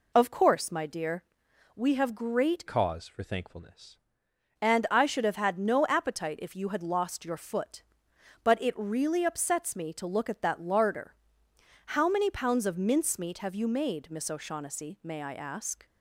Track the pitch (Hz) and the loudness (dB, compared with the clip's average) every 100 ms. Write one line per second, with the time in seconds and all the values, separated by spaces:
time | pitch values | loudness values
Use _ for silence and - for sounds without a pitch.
0 | _ 233 247 - 359 175 - 165 156 170 | _ 4 4 6 6 6 -2 -4 -6 -4
1 | 160 175 _ _ _ _ _ - 262 262 | -4 -4 _ _ _ _ _ 0 2 4
2 | 269 208 233 240 294 349 - 120 92 82 | 0 0 0 2 2 0 0 2 2 0
3 | - - 101 95 90 90 82 _ - - | -10 -12 -6 -6 -6 -16 -18 _ -20 -20
4 | _ _ _ _ _ _ 220 233 220 220 | _ _ _ _ _ _ 2 2 4 4
5 | 285 285 220 196 202 180 202 262 302 311 | 4 2 0 2 -2 0 2 2 2 0
6 | 269 - 160 156 180 185 196 190 170 180 | 0 -6 -8 -6 -10 -6 -4 -4 -2 -2
7 | 175 - 160 160 - 208 143 - _ _ | -2 -6 -8 -8 -4 -4 -4 -14 _ _
8 | _ _ - - - 233 254 - 202 233 | _ _ -20 -2 2 4 2 -2 -2 0
9 | 294 349 339 339 - 349 - 185 160 - | 0 2 0 -2 0 0 -2 -6 -8 -8
10 | 180 202 233 208 175 - 170 202 214 165 | -2 -2 -2 -2 -2 -2 0 4 4 0
11 | - _ _ _ _ _ _ _ - 285 | -12 _ _ _ _ _ _ _ -6 0
12 | 330 403 403 - 254 247 196 175 196 294 | 2 2 0 0 0 2 0 0 2 2
13 | - - 175 175 196 196 226 240 302 160 | 0 -4 -6 -6 -8 -2 -2 0 -2 -4
14 | 156 160 - 151 - 156 143 - 151 196 | -8 -8 -6 -8 -6 -8 -8 -10 -10 -12
15 | 160 156 143 135 143 175 - - - _ | -10 -8 -8 -8 -8 -8 -8 -10 -14 _